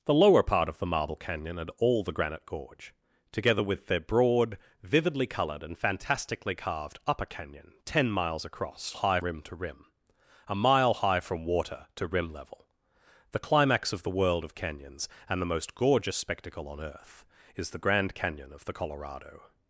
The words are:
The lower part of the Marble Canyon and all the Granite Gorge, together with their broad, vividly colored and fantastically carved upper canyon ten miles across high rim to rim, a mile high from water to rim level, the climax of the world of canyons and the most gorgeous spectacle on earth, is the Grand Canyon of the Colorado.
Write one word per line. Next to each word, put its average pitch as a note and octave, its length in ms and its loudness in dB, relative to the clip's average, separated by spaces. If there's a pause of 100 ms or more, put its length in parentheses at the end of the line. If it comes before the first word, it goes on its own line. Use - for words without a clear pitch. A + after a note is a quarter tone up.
The D3+ 100 2
lower F#3 260 10
part E2+ 260 4
of D#2+ 120 -8
the G2 80 -2
Marble D#2 280 0
Canyon E2 440 -6
and E2 180 -6
all A#2 260 4
the F2 80 -4
Granite D#2 360 -4
Gorge, - 480 -12 (360)
together A2 300 4
with G2 240 -2
their F2+ 140 2
broad, A#2 580 2 (240)
vividly C#3+ 460 2
colored D#2 340 -4
and D#2+ 160 -10
fantastically - 800 -2
carved D#2 500 -6
upper C#3+ 200 0
canyon C#2+ 480 -14 (120)
ten C3+ 240 2
miles E2+ 340 0
across - 500 -8
high F#2 300 2
rim E2 180 -4
to - 140 -14
rim, D#2+ 300 -10 (600)
a G2+ 60 -6
mile B2 400 4
high F#2 260 2
from E2 240 -6
water E2 520 -2
to F#2+ 100 -4
rim E2 260 -2
level, - 360 -16 (640)
the - 80 -4
climax C#3+ 520 2
of F#2+ 120 -6
the F#2+ 80 -4
world F2+ 320 2
of - 100 -12
canyons C#2 560 -10 (180)
and F2+ 140 -2
the F2 100 -2
most E2 220 -4
gorgeous B2+ 440 0
spectacle E2 500 -8
on D2 120 -12
earth, - 460 -14 (300)
is - 160 -8
the E2+ 80 -12
Grand G2 340 0
Canyon D2 400 -6
of D#2 120 -18
the - 80 -8
Colorado. C#2+ 680 -10 (280)